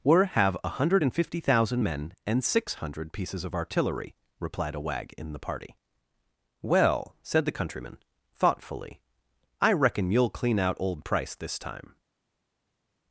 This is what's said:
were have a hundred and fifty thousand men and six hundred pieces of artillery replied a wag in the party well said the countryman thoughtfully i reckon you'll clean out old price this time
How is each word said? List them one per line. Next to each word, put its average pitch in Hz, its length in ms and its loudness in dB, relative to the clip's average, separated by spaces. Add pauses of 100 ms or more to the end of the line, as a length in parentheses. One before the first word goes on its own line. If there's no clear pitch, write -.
were 170 220 6
have 98 380 2
a - 60 -2
hundred 170 340 2
and 135 120 2
fifty 170 280 -2
thousand 120 420 2
men 78 320 -2 (140)
and 123 160 2
six - 320 0
hundred 78 380 -6
pieces 92 300 -6
of 87 120 -6
artillery 85 600 -2 (240)
replied 78 360 -4
a 73 60 -6
wag 69 360 -6
in 76 160 -8
the 73 120 -10
party - 300 -8 (840)
well 110 640 2
said 151 240 0
the - 100 -4
countryman 67 400 -6 (380)
thoughtfully - 640 -2 (580)
i 220 140 4
reckon 117 380 2
you'll 117 180 4
clean 117 300 0
out 92 200 2
old 90 240 -2
price 76 300 -2
this - 240 -8
time - 380 -10 (1160)